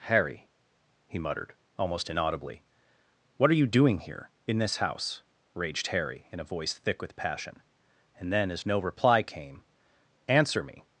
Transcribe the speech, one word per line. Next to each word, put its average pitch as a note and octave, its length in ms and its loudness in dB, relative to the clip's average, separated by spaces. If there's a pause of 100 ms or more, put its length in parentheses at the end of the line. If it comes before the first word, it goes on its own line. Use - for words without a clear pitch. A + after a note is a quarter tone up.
"Harry!" G2 420 0 (580)
he - 140 -8
muttered, D#2 340 -6 (240)
almost F2 320 -4
inaudibly. D#2+ 540 -4 (760)
"What C#3+ 140 6
are E3 80 4
you C#3+ 80 4
doing A#2+ 320 6
here, B1 320 -14 (160)
in A2+ 100 0
this A2 200 0
house?" - 440 -4 (320)
raged E2 340 -4
Harry D2+ 440 -4
in F2 80 -8
a D#2+ 140 -8
voice D#2+ 200 -6
thick - 300 -4
with - 120 -12
passion. - 460 -6 (560)
And F2+ 160 -4
then, G2+ 160 2
as E2+ 160 -6
no G2+ 160 2
reply A2+ 400 4
came, C#2 420 -12 (640)
"Answer C3+ 360 4
me! - 220 -16 (160)